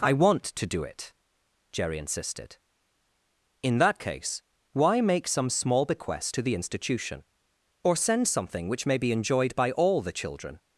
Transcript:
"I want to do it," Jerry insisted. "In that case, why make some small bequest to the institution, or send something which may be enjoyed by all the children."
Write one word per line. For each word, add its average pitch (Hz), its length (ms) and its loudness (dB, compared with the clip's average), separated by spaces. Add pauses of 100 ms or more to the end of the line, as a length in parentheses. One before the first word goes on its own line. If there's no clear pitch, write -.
"I 131 120 4
want 143 300 4
to - 220 -6
do 85 180 -2
it," - 300 -12 (580)
Jerry 82 260 -2
insisted. - 600 -8 (1040)
"In 120 160 2
that 185 220 4
case, - 420 -6 (320)
why 170 280 4
make 185 260 2
some 127 220 0
small 127 360 2
bequest - 500 -6
to 123 80 -2
the 120 120 0
institution, 92 720 -4 (580)
or 175 140 4
send 226 320 2
something 90 400 -4
which 127 180 -4
may 135 100 2
be 123 140 0
enjoyed 127 440 0
by 127 180 0
all 175 280 2
the 90 120 -6
children." 71 480 -10 (160)